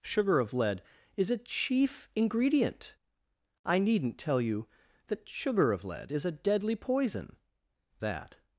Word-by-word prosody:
Sugar 205 -3 +3
of 120 -3 -1
lead 105 -7 +1 0.3
is 195 0 +1
a 245 - +2
chief 260 +4 0
ingredient! 230 +6 +2 0.7
I 175 +2 +3
needn't 195 - +2
tell 135 -6 +1
you 110 -1 -2 0.4
that - - -5
sugar - - +2
of - - -3
lead - - -9
is 150 +1 -1
a 180 - +1
deadly 205 +7 +1
poison: 255 +1 -1 0.6
that. - - -5
205 Hz, 140 wpm, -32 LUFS, -, 0.7 s, Sugar